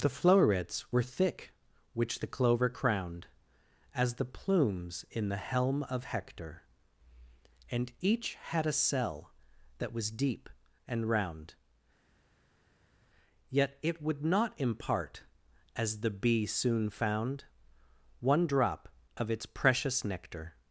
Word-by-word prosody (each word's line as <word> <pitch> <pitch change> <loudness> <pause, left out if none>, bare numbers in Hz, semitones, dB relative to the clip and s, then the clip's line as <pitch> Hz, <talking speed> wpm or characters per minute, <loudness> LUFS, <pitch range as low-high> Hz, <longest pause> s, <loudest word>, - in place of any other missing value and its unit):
The 145 - +4
flow'rets 140 - +4
were 125 0 +4
thick 145 +10 -1 0.4
which 115 0 -1
the - - -4
Clover 125 -1 +3
crowned, 95 -9 -1 0.7
As 125 -1 +1
the - - -2
plumes 115 - 0
in 110 -3 -2
the 100 - -1
helm 130 +7 0
of 125 -1 -4
Hector; - - -7 1.1
And 120 +1 -2
each 225 +5 +1
had 160 -1 -2
a 155 - +2
cell 130 - +1 0.5
that - - -4
was 115 -2 -2
deep 125 +3 -2 0.4
and 115 -1 -2
round, 90 -8 -1 1.9
Yet 140 0 +1
it 165 +1 -1
would 150 -1 -3
not 200 +8 +2
impart, 125 -6 -2 0.5
as 110 -2 -1
the 115 - +1
Bee 110 +2 +2
soon 110 -1 +1
found, 115 +6 -2 0.7
One 145 +7 +4
drop 135 -6 +1 0.3
of 115 -1 -2
its 115 0 -3
precious 130 -1 +3
nectar. 85 -4 -7
125 Hz, 120 wpm, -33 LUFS, 110-140 Hz, 1.9 s, The